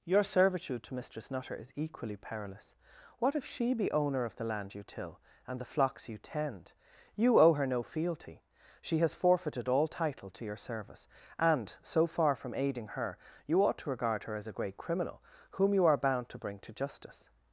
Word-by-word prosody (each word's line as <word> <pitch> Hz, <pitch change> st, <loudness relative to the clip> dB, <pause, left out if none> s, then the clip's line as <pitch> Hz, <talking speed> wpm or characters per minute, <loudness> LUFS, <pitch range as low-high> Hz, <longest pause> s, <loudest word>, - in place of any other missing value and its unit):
Your 195 Hz, +4 st, +5 dB
servitude 185 Hz, -, +3 dB
to 130 Hz, -, -8 dB
Mistress 125 Hz, -3 st, -4 dB
Nutter 130 Hz, -1 st, -5 dB
is 125 Hz, -, -12 dB
equally 145 Hz, -8 st, -6 dB
perilous. 100 Hz, -1 st, -8 dB, 0.4 s
What 265 Hz, +5 st, +2 dB
if 295 Hz, -, -2 dB
she 245 Hz, +2 st, 0 dB
be 220 Hz, -4 st, 0 dB
owner 140 Hz, -4 st, +1 dB
of 115 Hz, -, -7 dB
the 115 Hz, -, -6 dB
land 105 Hz, -3 st, -4 dB
you 100 Hz, -, -9 dB
till, 100 Hz, -, -9 dB, 0.2 s
and 125 Hz, 0 st, -6 dB
the 125 Hz, -, -9 dB
flocks 135 Hz, -3 st, +1 dB
you 110 Hz, -, -7 dB
tend! 135 Hz, -, -5 dB, 0.4 s
You 235 Hz, +3 st, +6 dB
owe 165 Hz, +1 st, +10 dB
her 145 Hz, -2 st, 0 dB
no 125 Hz, -2 st, 0 dB
fealty. 160 Hz, -, -4 dB, 0.4 s
She 160 Hz, -, +2 dB
has 165 Hz, 0 st, +4 dB
forfeited 170 Hz, -9 st, +2 dB
all 140 Hz, +5 st, +4 dB
title 150 Hz, -, -4 dB
to 105 Hz, +5 st, -7 dB
your 105 Hz, 0 st, -6 dB
service 110 Hz, -3 st, -5 dB, 0.3 s
and, 155 Hz, -, +2 dB
so 160 Hz, +1 st, +4 dB
far 155 Hz, -3 st, +3 dB
from -, -, -8 dB
aiding 135 Hz, -5 st, -1 dB
her, -, -, -3 dB, 0.3 s
you 175 Hz, +6 st, +4 dB
ought -, -, +3 dB
to 145 Hz, -, -3 dB
regard 115 Hz, -4 st, -1 dB
her 110 Hz, -, -5 dB
as 105 Hz, +1 st, -6 dB
a 110 Hz, -, -7 dB
great 95 Hz, +1 st, -5 dB
criminal, 170 Hz, 0 st, -3 dB, 0.3 s
whom 195 Hz, +1 st, +3 dB
you 190 Hz, -3 st, +5 dB
are 155 Hz, -3 st, +7 dB
bound 130 Hz, -3 st, 0 dB
to -, -, -8 dB
bring 100 Hz, -1 st, -7 dB
to 110 Hz, -, -13 dB
justice. 135 Hz, +5 st, -5 dB
135 Hz, 200 wpm, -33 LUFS, 115-165 Hz, 0.4 s, owe